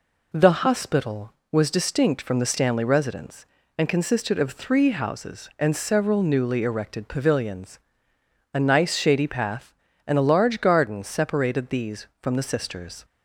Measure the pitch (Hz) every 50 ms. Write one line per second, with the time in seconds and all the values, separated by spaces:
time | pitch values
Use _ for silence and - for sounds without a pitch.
0 | _ _ _ _ _ _ - 160 156 185 165 - - 262 247 - - - - 139
1 | - 113 107 104 104 - _ _ _ _ - 156 156 147 - 185 - - - -
2 | 277 196 135 - - - 127 123 123 - - - 135 123 117 117 117 120 135 151
3 | 127 127 - - 80 - - - - _ _ _ _ _ _ - 160 - - 175
4 | 170 - 240 220 - - 202 - 147 131 - - - - 254 277 277 277 220 151
5 | 120 - - - - - - - - - _ - 147 151 151 - - - 214 208
6 | 202 208 208 202 190 160 143 131 127 120 123 123 107 120 113 110 101 - - 117
7 | 101 _ - 147 127 156 151 139 117 107 98 92 92 - - _ _ _ _ _
8 | _ _ _ _ _ _ _ _ _ _ - 135 139 135 135 147 170 170 - -
9 | - 160 143 135 147 147 - 123 113 104 104 131 - _ _ _ _ _ _ _
10 | _ - 147 143 135 139 156 180 220 247 226 208 - 190 175 165 143 107 107 101
11 | 98 - - - 156 - - 147 135 123 123 135 123 - - 127 117 107 107 101
12 | - _ _ _ - 135 127 131 135 - - 113 - - - 92 87 90 - -
13 | - _ _ _